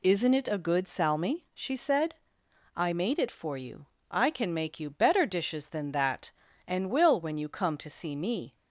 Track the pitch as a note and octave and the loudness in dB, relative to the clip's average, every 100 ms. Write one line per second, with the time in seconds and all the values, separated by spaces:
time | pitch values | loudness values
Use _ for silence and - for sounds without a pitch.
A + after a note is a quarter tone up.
0 | F#3 G3 B3 C4 C4 G3+ E3+ F3 F#3+ - | 4 4 4 4 2 -2 2 0 0 0
1 | D#3 D3+ F3+ E4+ _ - - C4 - C#4 | 2 2 0 -4 _ -12 -6 -6 0 2
2 | E4 - _ _ _ _ _ - F3 F3 | 0 -4 _ _ _ _ _ -4 -2 0
3 | F#3+ C#4+ B3+ - D#3+ C#3 B2+ - C#3+ _ | 0 0 -2 -4 -6 -6 -8 -14 -18 _
4 | _ F3+ C4 - G3 E3 D#3+ - D3+ - | _ 0 0 0 -2 0 -2 -6 -10 2
5 | B3 F#4+ B3+ F3+ - D#3 - D#3 D3 C#3 | 4 4 2 0 -2 -6 -6 -6 -2 0
6 | C3+ - - _ _ _ - F#3 F#3+ C4 | 0 0 -10 _ _ _ -4 -4 0 4
7 | E4+ G#3+ D#3+ D3+ D3+ - F3+ D3+ D3+ - | 4 4 0 -4 -6 -2 -2 -2 -8 -10
8 | D#3+ C#3+ F#3+ A3 A#2 _ _ | -6 -4 -2 -4 -6 _ _